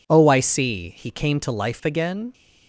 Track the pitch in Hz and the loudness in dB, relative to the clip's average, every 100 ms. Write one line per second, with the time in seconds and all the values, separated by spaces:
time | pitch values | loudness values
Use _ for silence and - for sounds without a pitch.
0 | _ 160 151 131 - - 127 101 85 - | _ 6 6 4 0 -2 -4 -6 -10 -12
1 | 123 - 147 147 - 110 110 117 160 156 | -14 -6 -2 -2 -4 -4 -6 -4 -6 -4
2 | 165 196 233 _ _ _ | -6 -6 -12 _ _ _